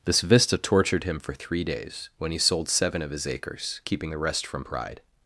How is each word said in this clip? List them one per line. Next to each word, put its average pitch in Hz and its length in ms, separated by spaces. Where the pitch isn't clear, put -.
This - 160
vista 98 360
tortured 95 460
him 80 160
for - 140
three 85 300
days, - 540
when 80 140
he 80 60
sold 85 300
seven 87 340
of 73 100
his 73 160
acres, - 580
keeping 82 260
the 78 80
rest 78 280
from 67 180
pride. 60 400